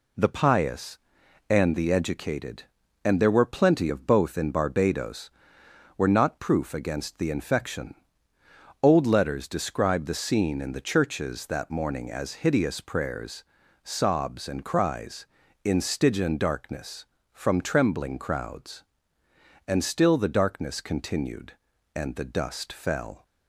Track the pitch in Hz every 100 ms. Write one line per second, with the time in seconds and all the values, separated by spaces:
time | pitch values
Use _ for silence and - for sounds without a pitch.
0 | _ - 101 - 147 117 71 67 - -
1 | _ _ _ _ _ 107 90 80 82 92
2 | 82 82 - 73 64 57 - _ _ _
3 | 104 95 107 110 120 - 190 170 82 67
4 | - 113 82 - 76 78 73 69 95 73
5 | 57 - - _ _ _ - - - -
6 | 95 104 143 _ - 113 67 78 69 76
7 | - _ 80 73 - 127 - - 64 -
8 | _ _ _ _ _ - - _ 143 165
9 | 127 107 80 69 - 82 - - 98 92
10 | 73 87 - 113 85 69 67 65 - 160
11 | 139 - 69 60 - 76 - 82 78 65
12 | 60 60 71 - 160 131 76 - - 87
13 | 67 60 57 - _ _ _ _ - -
14 | 110 80 67 64 - 69 - 170 92 60
15 | 57 - - _ _ _ 104 92 - -
16 | 147 98 87 78 87 71 - 69 - -
17 | - _ _ - - 92 - 147 127 76
18 | 69 65 - 76 57 - - - _ _
19 | _ _ _ _ _ _ - 95 - -
20 | 165 160 98 98 95 - 73 - - 76
21 | - 82 65 55 - - _ _ _ 78
22 | 71 64 67 82 64 - - - - 71
23 | 57 50 _ _